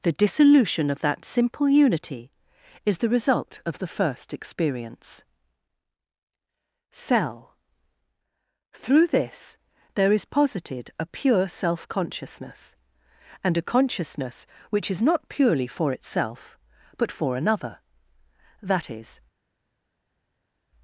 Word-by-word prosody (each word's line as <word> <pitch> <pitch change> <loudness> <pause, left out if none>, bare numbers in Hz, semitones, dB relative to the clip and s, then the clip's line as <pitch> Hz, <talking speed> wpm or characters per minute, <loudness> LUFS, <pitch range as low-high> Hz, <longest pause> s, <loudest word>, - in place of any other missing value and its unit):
The 170 - +3
dissolution 210 - +5
of 140 0 -3
that 145 -2 -1
simple 245 +4 +1
unity 165 - +3 0.6
is 205 -4 +2
the 230 - 0
result 245 +3 0
of - - -4
the - - -6
first - - -3
experience; 125 -9 -5 1.7
cell - - -2 1.2
through 305 +7 +4
this - - -2 0.4
there 195 0 +3
is 210 0 +2
posited 195 - -1
a 165 - -2
pure 195 - +1
self 170 -2 -3
consciousness, - - -7 0.7
and 180 -3 +1
a - - +2
consciousness 175 - -1 0.2
which 205 -1 +1
is 190 +2 -2
not 320 +3 +2
purely 195 - +2
for 140 +2 -2
itself, - - -5 0.4
but - - -1
for 125 - -2
another, 210 +10 -1 0.8
that 190 -4 -1
is,. 110 -1 -12
195 Hz, 105 wpm, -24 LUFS, 150-245 Hz, 1.7 s, dissolution